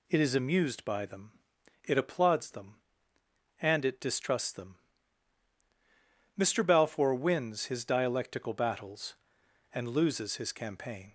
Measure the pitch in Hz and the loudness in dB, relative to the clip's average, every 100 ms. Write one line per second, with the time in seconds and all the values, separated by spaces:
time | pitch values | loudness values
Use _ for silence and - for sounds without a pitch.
0 | _ 160 147 131 127 180 151 117 - 101 | _ 2 4 2 2 2 0 -2 -4 -4
1 | 101 98 107 _ _ _ _ _ - 135 | -6 -10 -16 _ _ _ _ _ 0 0
2 | - - 180 156 - - 98 - _ _ | 0 2 4 4 -2 -14 -16 -20 _ _
3 | _ _ _ _ _ _ 156 156 131 127 | _ _ _ _ _ _ 0 2 0 -2
4 | 131 - - 123 - - 95 92 _ _ | -4 -4 -2 -2 -2 -10 -16 -20 _ _
5 | _ _ _ _ _ _ _ _ _ _ | _ _ _ _ _ _ _ _ _ _
6 | _ _ _ - 190 - 180 170 156 - | _ _ _ 0 2 2 6 6 6 4
7 | 139 127 160 170 117 107 - 123 - 127 | 2 2 2 0 -2 -8 -6 -6 0 2
8 | 127 127 120 117 - 110 117 104 98 104 | 2 0 -4 -6 -6 0 -2 -2 -10 -12
9 | - - _ _ _ _ _ 127 120 131 | -14 -16 _ _ _ _ _ -8 -2 2
10 | 165 127 104 - 113 - 113 98 131 101 | 2 0 -8 -6 -8 -8 -10 -10 -12 -12
11 | 98 | -14